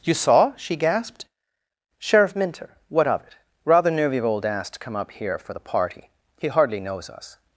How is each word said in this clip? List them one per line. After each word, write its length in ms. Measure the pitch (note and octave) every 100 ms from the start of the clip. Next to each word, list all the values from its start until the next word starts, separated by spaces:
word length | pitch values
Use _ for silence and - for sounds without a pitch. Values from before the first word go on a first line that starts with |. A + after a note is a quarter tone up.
"You 100 | -
saw?" 400 | D#3 - B2 B3
she 200 | C4+ -
gasped. 500 | D#3+ D#3+ G#3 A#3 - - _ _ _ _ _ _ _
"Sheriff 360 | - G#3+ G3
Minter? 420 | G3 F#3 D#3 - _ _
What 180 | D#3+ C#3+
of 160 | G2 -
it? 100 | - _ _
Rather 260 | - E3 E3+
nervy 280 | D#3+ D3 C3
of 60 |
old 220 | A2+ G#2+ G#2+
ass 240 | G#2 F#2
to 80 | -
come 180 | - G#2
up 140 | G2
here 280 | - G#2 E2
for 160 | -
the 80 | F2+
party; 500 | - G#2+ F2+ - _ _ _ _
he 120 | D#3
hardly 320 | D#3+ C#3 G#2
knows 300 | F#2+ F#2+ -
us." 280 | - - - _